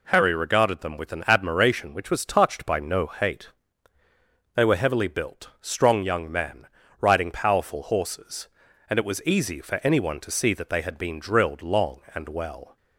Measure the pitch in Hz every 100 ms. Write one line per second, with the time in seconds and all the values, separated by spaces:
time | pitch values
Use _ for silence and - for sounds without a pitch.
0 | - 185 95 82 82 107 110 90 80 76
1 | 80 82 87 110 92 85 117 - 76 76
2 | - - - 208 190 - - 78 76 92
3 | 80 - 101 71 - _ _ _ _ _
4 | _ _ _ _ _ - 113 95 127 123
5 | 98 - 76 - - _ - - 123 110
6 | 95 87 80 85 78 - - _ _ _
7 | 104 95 85 - 107 98 - 73 - 104
8 | 87 - - - - _ _ _ _ 110
9 | 104 95 - 196 120 73 - 98 135 156
10 | 85 71 - - 120 92 - 87 80 80
11 | 87 80 95 113 90 71 82 104 82 67
12 | - 82 76 80 80 65 - _ _